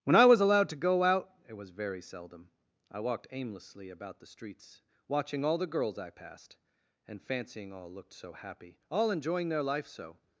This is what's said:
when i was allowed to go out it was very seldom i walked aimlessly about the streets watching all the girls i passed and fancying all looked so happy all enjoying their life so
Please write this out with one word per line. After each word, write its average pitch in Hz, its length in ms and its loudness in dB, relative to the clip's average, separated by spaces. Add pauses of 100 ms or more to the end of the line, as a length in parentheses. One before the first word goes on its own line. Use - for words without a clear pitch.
when 147 120 4
i 233 100 10
was 240 160 10
allowed 202 280 6
to 156 60 -6
go 180 280 2
out 185 260 2 (180)
it 117 60 -12
was 101 160 -10
very 95 320 -6
seldom 87 480 -14 (400)
i 104 100 -10
walked 113 300 -4
aimlessly 104 600 -10
about 92 300 -12
the - 60 -20
streets - 560 -18 (260)
watching 143 380 -2
all 160 140 0
the 180 80 -2
girls 123 320 -2
i 90 100 -8
passed 85 480 -18 (500)
and 104 140 -12
fancying 120 500 -8
all 92 160 -12
looked 92 260 -14
so 87 200 -14
happy 90 460 -16 (100)
all 214 220 0
enjoying 170 380 -2
their 156 120 0
life 143 240 -2
so 82 320 -14 (240)